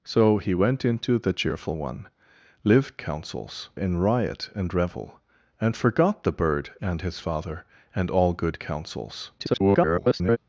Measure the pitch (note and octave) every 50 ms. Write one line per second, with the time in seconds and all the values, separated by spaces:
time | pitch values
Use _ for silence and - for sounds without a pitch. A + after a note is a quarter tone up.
0 | _ - - A2+ A2 A2 G#2+ G2+ - G#2 F#2 F2 G2 A#2 C3+ C3 - B2 A#2 A#2+
1 | - - B2 A2+ - F#2+ F#2 - - F2 - E2 - - D#2+ D#2 D2 B1+ A#1+ -
2 | - - _ _ _ _ _ _ _ _ _ _ _ G#2 A2 C3+ C3+ - _ -
3 | - - D2+ D2+ - - - B1 G#1+ - - - - - _ - F#2+ F#2 F2 E2+
4 | F2+ G#2 A#2+ B2 G#2+ D#2 - - - - - G#2 F#2+ F2 F#2+ F2+ F2 F2 - A#1
5 | G1+ - - _ _ _ _ _ _ _ _ _ A2 A2+ A2+ - - A#2+ A2 -
6 | E3 G3 G#3+ - - G2 E2 - F2+ D#2+ D2 D2 C#2+ - - - - F#2+ F2+ D#2+
7 | F2 F2+ D#2+ - - F2 D#2+ D#2 D#2 E2 D#2 E2+ - _ _ _ _ _ _ F#2+
8 | F2+ F2 - F#2 F2+ F2 E2+ - E2+ E2 D#2+ - - - D2+ D2+ D#2+ - - C2
9 | G#1+ - - - - - _ _ - - B2+ - - - - - - - - F2
10 | - E3+ E3 - F2 G3 A#3 - _